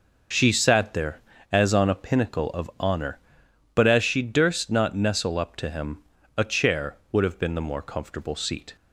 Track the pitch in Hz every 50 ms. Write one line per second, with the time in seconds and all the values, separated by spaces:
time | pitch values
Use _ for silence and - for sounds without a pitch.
0 | _ _ _ _ _ _ - - 131 120 107 - - - 117 110 101 - - 85
1 | 80 76 - - _ _ - - - _ - 101 104 98 104 101 98 98 95 -
2 | - - 135 127 117 - - - 78 - - 87 82 - _ _ - 95 95 82
3 | 73 69 - _ _ _ _ _ _ _ _ _ _ _ _ - 113 113 117 120
4 | 113 - - 131 123 117 110 147 160 175 170 - - - 110 113 110 - - 98
5 | 101 107 101 - - 92 85 85 82 - - - - 78 78 80 76 76 76 -
6 | _ _ _ _ _ _ _ - 107 - - - - 120 87 76 71 73 - _
7 | _ _ - 104 98 92 - _ 87 82 82 82 80 76 71 71 - - - 80
8 | 73 - - 73 73 80 73 - - - 78 - - - - _ _ _